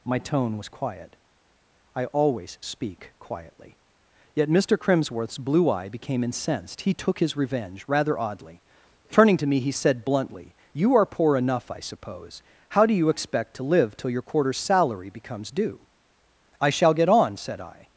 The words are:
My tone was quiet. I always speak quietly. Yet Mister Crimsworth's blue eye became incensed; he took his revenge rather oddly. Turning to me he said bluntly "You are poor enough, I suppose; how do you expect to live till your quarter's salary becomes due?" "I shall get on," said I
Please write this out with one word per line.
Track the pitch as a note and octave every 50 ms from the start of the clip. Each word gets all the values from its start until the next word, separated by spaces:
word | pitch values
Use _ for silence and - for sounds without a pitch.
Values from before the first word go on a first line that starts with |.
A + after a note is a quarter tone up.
| _
My | B2 B2+
tone | B2 - - D#3 C#3 B2+ A2+ A2
was | G#2 G2+ -
quiet. | - - C#3 A#2+ G2 F2+ E2 E2 - _ _ _ _ _ _ _ _ _ _ _ _ _ _ _ _
I | C3 B2+
always | - - D3 D3+ D3 B2+ G#2 F2 - - _
speak | - - - _ C3 G#2+ F2 _ - - _ _
quietly. | - - A2+ E2+ E2 D#2+ _ - - - - _ _ _ _ _ _ _ _ _ _ _ _
Yet | D3+ D3+ D3
Mister | D#3 F#3+ G3 - A3
Crimsworth's | - - - F#3 E3 D3 - A#2+ A#2 A2+ A2 -
blue | - B2+ C3 D3 F3 F3+ C#3+
eye | G#2+ F2+ F#2 G2
became | G#2+ A#2+ - - C3+ B2 A#2+
incensed; | A#2+ A#2+ - - - D3 G#2 F2 F2+ - -
he | - G3+ F#3
took | - - G3+ F#3 -
his | F3 D3+ -
revenge | C#3+ C#3 A#2+ C#3 B2 G#2+ F2+ F#2 F#2+ -
rather | - C#3 D3 D3 D3+ C#3+
oddly. | E2+ A#2 G#2 G#2 F2+ - D#2+ E2+ - _ _ _ _ _ _ _ _ _ _
Turning | - - A3 G#3+ F#3+
to | D#3 D3+
me | C#3+ C#3 C3+
he | B2 C#3
said | B2+ - - D3 C3 A#2+ A2
bluntly | C#3 C#3 C3+ C3 - - F#2 E2+ E2+ _ _ _ _
"You | _ C#3+ F3+ A#3+ C4+
are | A#3 G3
poor | - - - E3 D3+ C#3+
enough, | B2+ B2 C3 C3 A#2+ - -
I | - F#2+
suppose; | - - G#2+ - - - G2 F2 E2+ E2+ - - _ _ _ _ _ _
how | - G3+ A3
do | A3 A3+
you | F#3 D#3+ D#3
expect | D#3 - - - - A#2 A2+ _ -
to | - C3
live | C#3 E3+ F3+ B2+ G#2+ G2+
till | - - C3
your | A#2+ B2
quarter's | - - - D#3 C#3 C3+ B2+ -
salary | - - F#3+ F#3 F3 C3 A2 F#2 F2+ G2+
becomes | - A2+ - - B2+ G2+ G#2 -
due?" | - F3 A3+ F#3+ - - _ _ _ _ _ _ _ _ _ _ _ _ _ _ _ _
"I | C#3+ C#3+
shall | C#3 - F3 D#3+ D#3
get | D#3 E3 E3+
on," | G#3 A#3 E3+ A2 G2+
said | - - - A2 F#2+
I | F#2 E2+ E2 - - _ _